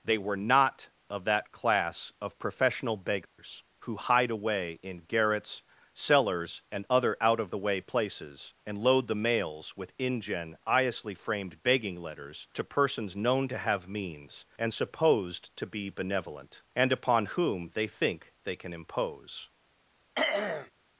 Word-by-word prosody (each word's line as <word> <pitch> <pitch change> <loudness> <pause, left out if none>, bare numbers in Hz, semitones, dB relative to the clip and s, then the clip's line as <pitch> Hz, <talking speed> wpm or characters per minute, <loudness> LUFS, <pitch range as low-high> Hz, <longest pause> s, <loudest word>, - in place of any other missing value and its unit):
They 110 - +3
were 100 0 -2
not 130 +7 +4 0.2
of 100 -2 -6
that 105 0 +2
class - - +1
of - - -8
professional 110 -1 +1
beggars 95 -1 -6 0.2
who - - -6
hide 125 -1 +4
away 100 -6 -2
in 95 -2 -10
garrets, 105 +4 +1 0.3
cellars, 85 -1 +3
and 100 -1 -6
other 125 0 +4
out 115 0 +5
of 105 -5 -3
the - - -4
way 100 -1 0
places, 70 -5 -4
and 105 -1 -6
load 130 +4 +5
the 110 - -1
mails 105 -8 0
with 95 -2 -10
ingen 110 -11 -3
iously 120 -6 +2
framed 90 -4 -5
begging 120 -7 +3
letters 75 -4 -11
to - - -4
persons 115 -9 0
known 130 +5 +2
to 130 - -5
have 95 -2 -1
means 85 -9 -8
and 115 -1 -1
supposed 100 - +1
to - - -5
be 100 -2 -6
benevolent, 95 -2 -5
and 130 +1 +4
upon 120 -4 +3
whom 95 - -1
they 110 - +1
think 105 - -2
they - - -4
can 90 -2 -10
impose. 80 -2 -6
105 Hz, 145 wpm, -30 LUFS, 90-115 Hz, 0.3 s, out